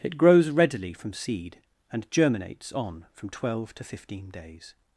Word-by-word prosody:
It 160 - -6
grows 170 0 +8
readily 140 - +1
from 100 +5 -12
seed, 90 -5 -8 0.3
and 115 -3 -8
germinates 125 - 0
on 80 0 -8
from 100 - -13
twelve 115 0 -6
to - - -14
fifteen 95 -2 -14
days. 80 -3 -18
105 Hz, 155 wpm, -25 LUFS, 90-145 Hz, 0.3 s, grows